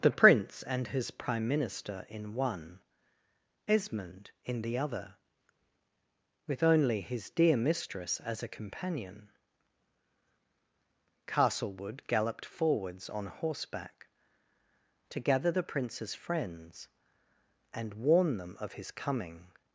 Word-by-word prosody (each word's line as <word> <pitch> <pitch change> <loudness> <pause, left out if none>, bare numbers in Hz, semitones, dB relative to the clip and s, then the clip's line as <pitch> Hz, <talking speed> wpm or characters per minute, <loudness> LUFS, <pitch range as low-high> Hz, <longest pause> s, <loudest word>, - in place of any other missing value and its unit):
The - - +7
Prince - - +8
and 130 -1 -2
his 130 -3 -2
Prime 115 -2 -2
Minister 110 -8 -2
in 105 -1 -9
one, 95 -9 -3 0.9
Esmond 105 - -1
in 120 -3 -3
the 115 +1 -2
other, 135 -1 -4 1.3
with 145 +1 -2
only 150 -10 +5
his 120 +2 -6
dear 165 -2 +6
mistress 115 - 0
as 115 -1 -5
a 120 - -4
companion. 105 - -7 2.0
Castlewood 100 +6 0
galloped 110 +1 0
forwards 95 - -1
on 105 -2 -4
horseback 155 - -6 1.0
to - - -4
gather 135 +6 +3
the 180 +1 +1
Prince's 125 -8 -4
friends 85 - -5 0.9
and 110 -3 -6
warn 150 +4 +5
them 90 -1 -10
of - - -7
his - - -9
coming. 90 -11 -5
115 Hz, 110 wpm, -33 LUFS, 100-145 Hz, 2.0 s, Prince